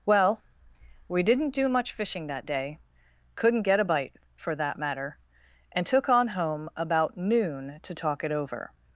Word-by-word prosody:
"Well, 205 +1 +5 0.7
we 180 0 +2
didn't 255 +9 +3
do 270 0 +2
much 250 -1 +1
fishing 190 -6 -3
that 135 -3 -6
day 145 +1 -4 0.6
couldn't 230 0 +4
get 195 -1 +4
a 210 - +4
bite, 155 -7 0 0.2
for 155 - -4
that 150 -2 -3
matter 140 -1 -4 0.5
and 180 0 0
took 265 +7 +3
on 245 -1 +6
home 160 -5 -3
about 160 0 +1
noon 170 -9 -1
to 180 - -7
talk 155 -3 -3
it 155 - -2
over. 150 -2 -4
175 Hz, 170 wpm, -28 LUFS, 150-215 Hz, 0.7 s, on